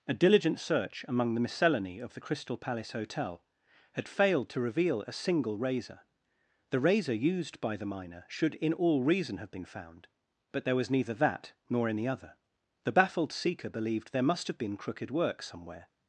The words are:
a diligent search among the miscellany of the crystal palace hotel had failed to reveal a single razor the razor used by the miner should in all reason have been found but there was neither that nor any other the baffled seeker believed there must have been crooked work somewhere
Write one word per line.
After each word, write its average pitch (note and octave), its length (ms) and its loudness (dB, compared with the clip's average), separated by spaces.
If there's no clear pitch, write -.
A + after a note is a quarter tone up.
a C#3+ 60 -2
diligent F3 460 6
search - 480 -2
among A#2+ 280 0
the A#2 60 0
miscellany A2+ 580 2
of A#2+ 160 -12
the - 60 -12
crystal - 360 -6
palace A#2 360 -6
hotel G#2+ 500 -6
had - 160 -6
failed F3+ 400 2
to - 120 -4
reveal A#2+ 420 0
a A#2 100 -10
single A#2 460 0
razor B2+ 420 -4
the C3 100 0
razor D#3+ 340 2
used D#3 460 0
by A2 160 -2
the G2+ 100 -6
miner F2+ 420 -8
should - 280 -2
in D#3+ 160 0
all D#3+ 300 4
reason C#3 360 2
have F#2+ 120 -10
been F2+ 160 -8
found F2 420 -14
but C#3 120 -4
there B2+ 120 2
was B2+ 140 0
neither B2 240 2
that A2 380 0
nor A#2+ 200 2
any A2 200 0
other - 280 -8
the - 80 0
baffled F3+ 400 4
seeker - 360 -4
believed A2 440 -4
there B2+ 100 0
must E3 260 2
have F3 80 -4
been G2+ 220 -4
crooked - 320 -8
work C#3 320 -2
somewhere F2 480 -14